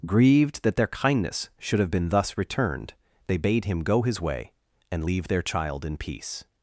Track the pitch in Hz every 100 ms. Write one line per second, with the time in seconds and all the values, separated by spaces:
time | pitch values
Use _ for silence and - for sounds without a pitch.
0 | 85 104 131 143 151 - 113 101 110 -
1 | 131 139 82 - - _ - 104 95 92
2 | 85 101 98 - 95 - 113 64 53 _
3 | _ _ - 92 98 113 98 85 80 110
4 | 120 101 82 65 - _ _ _ _ 85
5 | 80 92 85 92 - 87 78 69 76 76
6 | - 62 - - - _